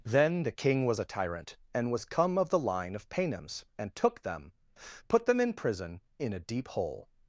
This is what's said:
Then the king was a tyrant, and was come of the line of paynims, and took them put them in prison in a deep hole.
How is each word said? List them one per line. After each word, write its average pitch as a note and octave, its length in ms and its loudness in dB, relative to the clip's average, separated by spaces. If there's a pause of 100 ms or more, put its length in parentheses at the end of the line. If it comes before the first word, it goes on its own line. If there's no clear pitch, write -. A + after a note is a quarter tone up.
Then D3+ 400 4
the A2 80 0
king C3+ 340 4
was A2+ 140 2
a G#2 80 -2
tyrant, E2+ 520 -4 (160)
and A#2+ 180 0
was A#2+ 140 -2
come F3+ 320 2
of F3+ 120 0
the F3+ 100 2
line F#2 360 -2
of - 140 -10
paynims, A#2+ 560 -4 (120)
and G#2 180 -6
took - 260 0
them D#2+ 320 -8 (560)
put A#3 160 4
them B3 160 4
in A#3+ 120 2
prison F2+ 460 -4 (200)
in B2 120 -2
a F#2+ 80 -4
deep A#2 300 -6
hole. D#2+ 400 -6 (200)